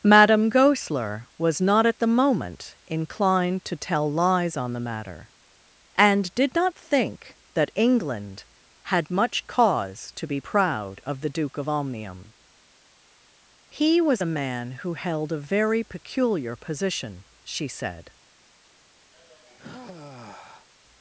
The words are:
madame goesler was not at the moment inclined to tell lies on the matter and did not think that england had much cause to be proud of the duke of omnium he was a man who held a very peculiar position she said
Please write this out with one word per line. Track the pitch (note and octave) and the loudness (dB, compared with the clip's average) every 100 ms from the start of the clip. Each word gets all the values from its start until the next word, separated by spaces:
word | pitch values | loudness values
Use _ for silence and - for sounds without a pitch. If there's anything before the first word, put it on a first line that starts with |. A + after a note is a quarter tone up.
madame | G#3 G#3 G#3 A3 A3 | 8 8 8 6 4
goesler | B3+ C#4 C#4 - C#3+ G#2+ G#2+ A#2+ - | 4 4 4 -2 -4 -2 -6 -10 -2
was | E3 D#3 | 0 2
not | F#3 G#3 | 4 4
at | A3+ - | 4 2
the | A3+ | 0
moment | A#3 C#4 G#3 F2+ - - - - | 2 2 2 -2 -10 -16 -20 -6
inclined | D#3+ D#3+ - G3 F#3 F3+ F#3 | -4 -4 0 2 2 0 -2
to | - | -6
tell | D#3+ - D#3+ D3+ | -10 -2 0 0
lies | D3+ F3+ F#3 F3 D#3 | 2 2 2 0 -4
on | B2 | -4
the | A#2+ | -4
matter | A#2+ A2 G#2 D#2+ - _ _ _ _ _ _ | -4 -6 -8 -14 -18 _ _ _ _ _ _
and | - G#3 G3+ F3+ | 4 4 4 0
did | - C4+ | 0 0
not | E4+ F#4 | 2 -2
think | - - C#4 D#3+ G#3+ - - _ | -4 -2 0 0 -6 -18 -20 _
that | - D3+ | -2 0
england | - A#3 B3 D#3+ A2 G2+ G2 - _ _ _ | 2 2 2 0 -6 -8 -14 -20 _ _ _
had | - F3+ D#3 | -2 -2 0
much | F3+ A#3+ - - | 0 0 -2 -4
cause | - A3 C3+ G2 F#2+ - - | 2 4 4 -2 -8 -16 -12
to | D3 | -6
be | C#3 | -6
proud | - G#3 F#3 A#2+ G2+ F#2+ | 0 2 2 0 -6 -8
of | - C#3 | -8 -6
the | D3 | -4
duke | D3+ D3 - | -4 -4 -4
of | C#3+ | -4
omnium | D3+ C#3 A#2 G#2 F#2 A2 _ _ _ _ _ _ _ _ _ _ _ _ _ _ | -4 -4 -6 -10 -12 -18 _ _ _ _ _ _ _ _ _ _ _ _ _ _
he | - D#4 E4 | -2 2 4
was | D#4+ B3 | 2 0
a | E3 | 0
man | D#3 C3+ B2 A#2+ B2+ | -2 -2 -4 -6 -8
who | F3+ | -8
held | D#3+ F#3 D#3 D3+ | -6 -4 -4 -4
a | D#3 | -6
very | C#3+ G3+ G#3+ A3+ | -2 0 2 0
peculiar | A3+ F3+ - - B3 F#3+ A#2+ B2 | -4 -12 -8 -2 0 0 -4 -8
position | - D3 F#3+ - A2+ F#2 - _ | -8 -4 -4 -4 -8 -12 -18 _
she | - - C3 | -12 -8 -8
said | - G#2+ E2+ - _ _ _ _ _ _ _ _ _ _ _ _ - _ - - A#3 A#3 F3 C#3+ B2+ A2+ - - - _ _ _ _ | -6 -8 -8 -18 _ _ _ _ _ _ _ _ _ _ _ _ -20 _ -20 -18 -18 -16 -18 -18 -18 -18 -20 -20 -20 _ _ _ _